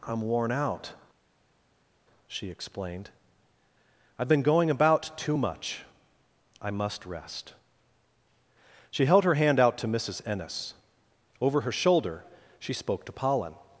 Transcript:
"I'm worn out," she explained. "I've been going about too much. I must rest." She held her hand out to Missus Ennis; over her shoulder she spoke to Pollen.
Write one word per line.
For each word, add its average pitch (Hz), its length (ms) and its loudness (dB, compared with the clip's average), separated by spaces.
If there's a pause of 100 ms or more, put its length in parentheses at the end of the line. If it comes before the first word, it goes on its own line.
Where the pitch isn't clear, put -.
"I'm 113 180 -4
worn 117 300 0
out," 131 420 -2 (1300)
she - 240 -10
explained. 90 600 -8 (1080)
"I've 127 100 -4
been 147 140 6
going 160 280 4
about 151 480 4
too 151 180 0
much. - 500 -4 (760)
I 104 100 -6
must 104 340 -4
rest." - 480 -12 (1400)
She 143 140 2
held 185 180 6
her 180 100 2
hand 147 260 4
out 123 200 6
to - 80 -4
Missus 110 380 -4
Ennis; 98 500 -8 (680)
over 135 200 2
her 117 100 -4
shoulder 113 540 2 (340)
she - 140 -6
spoke - 320 -4
to - 80 -12
Pollen. 117 420 -2 (240)